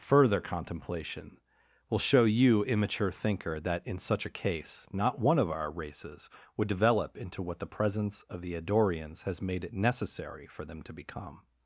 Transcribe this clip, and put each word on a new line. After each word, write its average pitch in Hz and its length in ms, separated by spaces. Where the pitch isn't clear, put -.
Further 123 400
contemplation 85 960
will 110 100
show 123 240
you 113 400
immature 104 480
thinker 87 480
that 87 260
in 92 140
such - 260
a - 60
case - 600
not 104 280
one 135 180
of 95 140
our 78 200
races 76 560
would 107 100
develop 101 480
into 95 260
what 87 180
the - 80
presence 104 560
of 90 180
the 87 140
Eddorians 82 680
has - 180
made 92 220
it 85 100
necessary 85 760
for - 180
them 80 160
to - 100
become. - 520